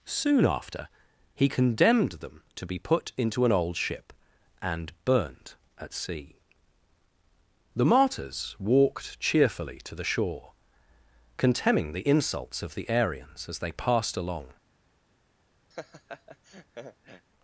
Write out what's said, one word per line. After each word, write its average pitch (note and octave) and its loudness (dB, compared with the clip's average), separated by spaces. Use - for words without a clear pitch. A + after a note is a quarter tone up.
Soon C#4+ 2
after, - -2
he C#3 4
condemned C3 4
them D2+ -12
to - -10
be F2+ -6
put - 0
into A#2+ 0
an A#2 4
old F2 2
ship - -8
and E2 -4
burnt F2+ 0
at - -12
sea. - -10
The A#2+ 4
martyrs F3+ 2
walked C3 2
cheerfully E2+ 0
to - -12
the E2+ -8
shore, F2 -4
contemning B2 2
the F2+ -4
insults C#3+ 0
of - -8
the - -8
Arians F2+ -2
as E2 -10
they E2+ -6
passed - -2
along. E2+ -6